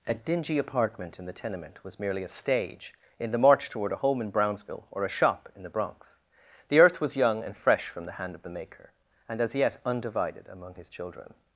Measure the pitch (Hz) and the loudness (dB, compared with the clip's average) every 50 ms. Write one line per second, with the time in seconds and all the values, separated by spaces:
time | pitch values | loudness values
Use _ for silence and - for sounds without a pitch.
0 | _ - 117 107 - 160 170 170 156 - 156 147 135 - - 127 113 104 - - | _ -4 -4 -4 0 -2 -2 -2 0 0 -2 -2 -2 0 0 0 0 0 0 -8
1 | 92 85 - - 90 90 90 - - 113 98 87 80 76 90 - - 95 - - | -10 -10 -10 -10 -10 -10 -10 -8 -8 -8 -6 -8 -10 -12 -16 -16 -16 -16 -10 -4
2 | 104 101 95 98 92 87 - - - - 131 120 95 80 - - - - - _ | -4 -2 -2 -2 -6 -6 -10 -6 0 0 0 0 0 -4 -10 -16 -18 -18 -20 _
3 | _ _ _ _ 117 113 113 117 123 139 139 135 - - - 117 104 98 95 - | _ _ _ _ -4 -2 0 6 8 8 8 8 4 -8 -6 -4 -4 -4 -2 0
4 | - 139 135 123 113 104 98 107 104 104 104 101 - - - - - _ - 98 | 0 0 0 0 -4 0 2 2 2 2 0 -4 -8 -12 -12 -12 -12 _ -6 -4
5 | 98 95 - - 165 131 90 - _ - _ 101 92 87 - 110 104 - - _ | -4 -4 0 2 2 2 2 -2 _ -20 _ -14 -14 -6 -2 -2 -4 -4 -6 _
6 | - - - _ _ _ _ _ _ _ - - _ _ 143 151 170 175 175 - | -20 -20 -20 _ _ _ _ _ _ _ -20 -20 _ _ 8 8 8 8 8 2
7 | 151 135 - 135 127 117 107 107 - 92 101 - - 131 110 - - - - 87 | -4 -4 2 2 2 2 2 0 -6 -8 -10 0 4 4 4 4 2 -10 -10 -10
8 | 85 85 87 - 95 92 87 82 - 87 87 85 82 - - - - - _ _ | -10 -10 -8 -8 -8 -8 -8 -10 -12 -10 -10 -10 -10 -12 -16 -20 -20 -20 _ _
9 | _ _ _ _ _ - 117 113 117 113 - 139 135 117 - - _ 123 123 120 | _ _ _ _ _ -8 -2 -2 0 0 2 0 0 0 0 -2 _ -2 -2 -2
10 | 113 113 104 107 90 82 - - - - 95 92 90 92 90 92 85 - - - | -4 -2 -2 -2 -2 -2 -4 -10 -16 -16 -16 -14 -14 -14 -14 -14 -16 -16 -10 -10
11 | 87 90 85 - - - - _ _ _ _ | -10 -10 -10 -12 -16 -18 -20 _ _ _ _